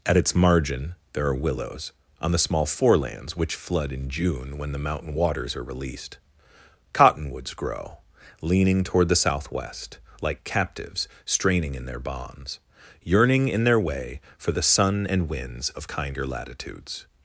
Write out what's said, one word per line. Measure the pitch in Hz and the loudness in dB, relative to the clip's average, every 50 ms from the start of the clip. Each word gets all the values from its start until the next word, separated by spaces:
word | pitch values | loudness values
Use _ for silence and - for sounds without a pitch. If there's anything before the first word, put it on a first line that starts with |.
| _ | _
At | - 87 | 4 4
its | 90 - - - | 4 4 4 4
margin | 90 90 90 87 85 76 69 69 65 67 82 90 _ _ _ - | 6 6 6 6 6 4 0 -4 -6 -6 -8 -10 _ _ _ -6
there | 73 71 | -4 -2
are | 71 65 | -2 -2
willows; | 65 73 80 65 60 58 - - - - - _ _ _ _ _ _ | 0 -2 -2 -2 -4 -6 -8 -10 -12 -14 -14 _ _ _ _ _ _
on | - 82 | -2 0
the | 85 87 | 0 0
small | - - 82 78 76 | 0 2 2 0 0
forelands, | 76 - - 131 123 104 80 69 58 55 52 60 65 - | 0 0 2 4 6 6 4 2 -2 -8 -10 -12 -10 -4
which | 85 82 - - | -4 -2 -4 -4
flood | - - - 90 80 73 69 | -10 -6 -2 -2 -2 -2 -2
in | 67 65 67 65 | -6 -6 -6 -6
June | 69 82 85 90 71 64 64 67 71 | -4 0 0 0 0 -2 -8 -10 -8
when | 73 73 73 | -8 -6 -6
the | 69 71 | -6 -6
mountain | 73 76 76 71 - 80 73 | -4 -6 -6 -6 -8 -6 -2
waters | 78 87 82 76 67 62 - - | 0 0 2 0 -2 -6 -6 -8
are | 65 60 | -8 -8
released, | 62 65 65 67 65 - - - - - - _ _ _ _ _ _ _ - - _ _ _ _ _ | -8 -8 -8 -8 -8 -10 -12 -14 -16 -18 -20 _ _ _ _ _ _ _ -20 -20 _ _ _ _ _
cottonwoods | - - 143 127 - 76 76 69 64 65 64 - - | 6 8 8 8 8 4 -8 -8 -8 -8 -10 -10 -8
grow, | - - 64 55 50 50 - - - _ _ _ _ - - - _ | -6 -6 -6 -6 -6 -10 -12 -14 -18 _ _ _ _ -20 -20 -14 _
leaning | - 82 90 95 95 95 95 95 90 | 0 2 4 6 6 6 4 2 2
toward | - - 92 90 82 | 4 4 4 6 6
the | - | 4
southwest | 76 - - 71 71 - - 67 65 58 55 - - - - - - - - - - | 2 2 0 -2 -2 -6 -6 -8 -8 -8 -8 -12 -14 -16 -16 -18 -20 -20 -20 -12 -6
like | - 78 76 - _ | -4 -4 -4 -6 _
captives | - - 104 90 - - - - - - - - - - - _ | -4 -2 -2 -2 -2 -4 -12 -12 -10 -8 -8 -8 -8 -10 -18 _
straining | - - - - 95 92 87 80 71 67 | -4 -4 0 2 2 2 2 0 -2 -6
in | 64 62 | -6 -8
their | 64 62 60 | -8 -10 -8
bonds, | 62 69 65 64 64 57 - - 67 - - - _ _ _ _ - - - _ _ | -8 -8 -8 -8 -10 -12 -14 -16 -14 -16 -16 -16 _ _ _ _ -20 -20 -20 _ _
yearning | 80 87 104 120 127 131 131 135 131 | 2 6 6 6 6 4 2 2 2
in | 85 107 117 | 0 2 4
their | 120 120 110 | 4 4 4
way | 92 78 69 67 64 60 64 - _ - - | 2 0 -2 -4 -6 -8 -10 -12 _ -20 -20
for | _ - - | _ -4 -2
the | 76 - | -2 0
sun | 76 - - - 101 95 101 101 101 | 2 2 4 4 4 4 2 0 0
and | - 95 92 85 73 | 0 0 0 0 0
winds | 76 64 64 62 60 62 69 - | -2 -6 -6 -8 -10 -8 -8 -8
of | - - - | -8 -10 -12
kinder | - - - 73 69 65 65 67 | -8 -6 -6 -6 -4 -4 -6 -6
latitudes. | 67 64 58 62 62 64 - - - 50 50 - - - - - _ _ _ | -6 -6 -8 -8 -10 -12 -12 -12 -12 -12 -14 -14 -14 -14 -14 -14 _ _ _